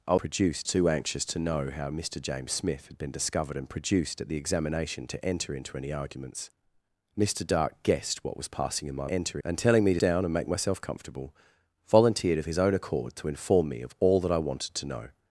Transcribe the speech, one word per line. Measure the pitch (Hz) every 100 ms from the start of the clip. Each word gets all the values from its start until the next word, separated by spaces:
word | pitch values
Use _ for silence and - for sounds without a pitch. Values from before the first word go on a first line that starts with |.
| -
I | 92
produced | 78 - 92 -
too | - 95 85
anxious | 78 - - -
to | 85
know | 82 78 67
how | 73 69
Mister | 78 - 73
James | 67 65 65
Smith | - 92 67 -
had | -
been | 73
discovered | 71 - 85 73 71
and | 65
produced | 76 - 98 78 -
at | 71
the | 76
examination | 71 85 76 80 80 - 64
to | - 90
enter | 87 -
into | 69 - 67
any | 69
arguments. | 73 69 65 64 - - _ _ _ _ _ _ -
Mister | 104 -
Dark | 82 87 73 -
guessed | - 78 - -
what | - -
was | -
passing | - 65 - 73
in | 67
my | 69
enter, | 90 85 73
and, | 76 82
telling | 120 117
me | 101
to | 85
down | 90 85
and | 92
make | 82 71
myself | 90 - 95
comfortable, | - - - 64 67 _ _ _ _ _
volunteered | _ 110 117 104 92 80
of |
his | 78 82
own | 98
accord | 95 - 71 60 -
to | 80
inform | 71 - 95 78
me | 58
of | 62 -
all | 95 95
that | 87
I | 85
wanted | 73 67 -
to | - 71
know. | 62 60 _ _